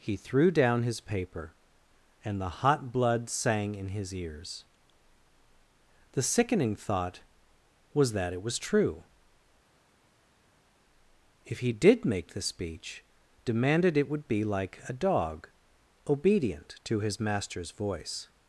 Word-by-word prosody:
He 105 Hz, -3 st, -4 dB
threw 140 Hz, -, +4 dB
down 120 Hz, -9 st, +4 dB
his 120 Hz, -2 st, -2 dB
paper, 90 Hz, -5 st, -7 dB, 0.7 s
and 100 Hz, -2 st, -4 dB
the 90 Hz, +3 st, -7 dB
hot 140 Hz, -2 st, +3 dB
blood 120 Hz, -2 st, +1 dB
sang 105 Hz, -4 st, 0 dB
in 95 Hz, -1 st, -9 dB
his 100 Hz, -1 st, -6 dB
ears. 85 Hz, 0 st, -9 dB, 1.5 s
The 135 Hz, -, 0 dB
sickening 195 Hz, -, +3 dB
thought 90 Hz, -3 st, -4 dB, 0.7 s
was 140 Hz, -5 st, +4 dB
that 90 Hz, -3 st, -2 dB
it 90 Hz, -, -8 dB
was 120 Hz, +4 st, -2 dB
true. 210 Hz, -, +1 dB, 2.4 s
If -, -, -8 dB
he 125 Hz, -1 st, +1 dB
did 215 Hz, -, +6 dB
make 90 Hz, -, -2 dB
the -, -, -8 dB
speech 80 Hz, -2 st, -6 dB, 0.4 s
demanded 145 Hz, +8 st, +3 dB
it 145 Hz, -1 st, +2 dB
would 150 Hz, 0 st, -5 dB
be 105 Hz, -4 st, 0 dB
like 95 Hz, -3 st, -3 dB
a -, -, -5 dB
dog 125 Hz, -, -1 dB, 0.6 s
obedient 190 Hz, +9 st, +1 dB
to 110 Hz, -3 st, -1 dB
his 105 Hz, -1 st, -3 dB
master's 100 Hz, -5 st, -3 dB
voice. 100 Hz, -6 st, -6 dB
110 Hz, 125 wpm, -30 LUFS, 95-135 Hz, 2.4 s, did